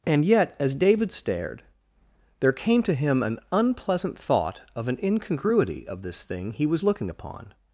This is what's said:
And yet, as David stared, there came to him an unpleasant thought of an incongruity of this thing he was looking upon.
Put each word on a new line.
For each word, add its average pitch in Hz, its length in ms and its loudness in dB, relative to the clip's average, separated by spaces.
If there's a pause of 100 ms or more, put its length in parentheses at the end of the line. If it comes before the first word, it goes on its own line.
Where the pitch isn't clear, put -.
And 151 200 2
yet, 208 340 2
as 135 160 0
David 202 360 2
stared, 85 520 -6 (760)
there 135 120 6
came 233 320 2
to 180 120 2
him 135 260 2
an 110 180 -2 (120)
unpleasant 196 680 0
thought 85 440 0 (140)
of 117 120 -4
an 123 160 -2
incongruity 196 840 0
of 92 140 -8
this 90 220 -10
thing 95 300 -6
he 147 120 -2
was 160 180 0
looking 202 260 -2
upon. 98 460 -12 (200)